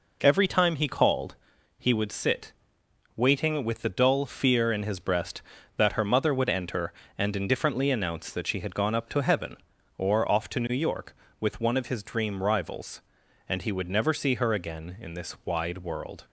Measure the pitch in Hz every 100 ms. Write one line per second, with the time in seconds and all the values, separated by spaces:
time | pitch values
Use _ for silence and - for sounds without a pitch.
0 | _ _ 139 151 196 - 175 147 147 -
1 | 117 69 69 - _ _ _ _ 127 110
2 | 107 - 147 - - _ _ _ _ _
3 | _ - 127 143 156 151 113 113 113 98
4 | 127 139 139 - 131 123 117 104 104 95
5 | - 87 - - - - - - 104 -
6 | 104 127 151 131 131 92 90 92 85 -
7 | - - 104 101 98 127 - 113 139 123
8 | 90 82 - 92 85 98 95 - 104 117
9 | - 143 131 143 90 - _ _ _ -
10 | 95 107 - 107 - 123 120 127 151 -
11 | - _ - _ 107 - 113 127 123 117
12 | - 113 107 98 98 107 87 - - -
13 | _ _ _ _ - 92 98 92 87 101
14 | 131 147 143 113 117 107 85 80 82 95
15 | 87 85 85 - - 85 85 90 87 80
16 | - - -